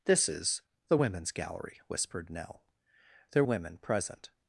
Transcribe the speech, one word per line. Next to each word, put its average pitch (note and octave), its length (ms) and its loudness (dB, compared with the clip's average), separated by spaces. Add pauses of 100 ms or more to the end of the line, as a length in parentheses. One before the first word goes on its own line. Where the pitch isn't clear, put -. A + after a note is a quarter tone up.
"This F#3 220 4
is - 340 -4 (260)
the D#3+ 100 6
women's F#2+ 360 0
gallery," - 560 -8
whispered - 420 -6
Nell E2 340 -10 (680)
there C#3+ 120 4
women F2 360 0
present. - 520 -4 (180)